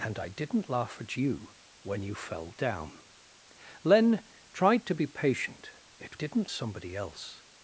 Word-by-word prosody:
"And 110 -2 -3
I 85 - -6
didn't 150 - -2
laugh 125 -3 -2
at 115 - -6
you 130 -1 -2 0.3
when 100 +1 -4
you 100 +1 -6
fell 80 -4 -8
down." - - -3 0.8
Len 220 +4 +7 0.3
tried 200 +6 +5
to 180 - +1
be 165 -3 0
patient. 135 -3 -1 0.3
"It - - -13
didn't 185 +8 -2
somebody 105 -7 -6
else." 100 -1 -8
130 Hz, 150 wpm, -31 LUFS, -, 0.8 s, Len